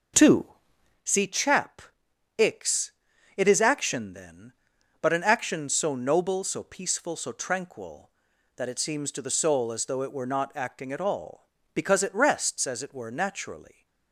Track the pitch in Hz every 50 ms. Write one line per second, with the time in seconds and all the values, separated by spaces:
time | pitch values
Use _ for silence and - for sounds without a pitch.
0 | _ _ _ - 302 269 139 95 - - _ _ _ _ _ _ _ _ _ _
1 | _ - - 202 202 185 - - - 277 294 214 - - _ - - - _ _
2 | _ _ _ _ _ _ _ - 220 175 - _ - - - - - - _ _
3 | _ _ _ _ _ _ _ - 196 196 202 196 220 233 285 - - - - 131
4 | 107 98 87 98 92 85 82 87 104 123 _ _ _ _ _ _ _ _ _ _
5 | - 160 165 170 175 208 226 233 - - 196 160 147 139 - - - 156 139 127
6 | 123 135 151 175 180 190 190 190 190 - - 117 - _ - - 185 175 - -
7 | - 175 165 - - 135 113 - - - 180 190 180 180 - 113 95 82 76 76
8 | - _ _ _ _ _ _ _ _ _ _ - 127 120 123 - - - 151 147
9 | 147 135 - - 123 131 - - - 160 147 131 120 113 113 107 - - 135 131
10 | 135 135 143 139 127 127 139 135 135 135 - 147 127 123 _ - 139 131 139 147
11 | 180 202 160 98 80 - - _ _ _ _ _ _ _ _ 160 156 - 196 185
12 | 196 190 190 202 277 294 - - - - - - - 139 127 110 131 - - 131
13 | 117 113 120 147 190 196 - - - - 87 78 73 73 _ _ _ _ _ _
14 | _ _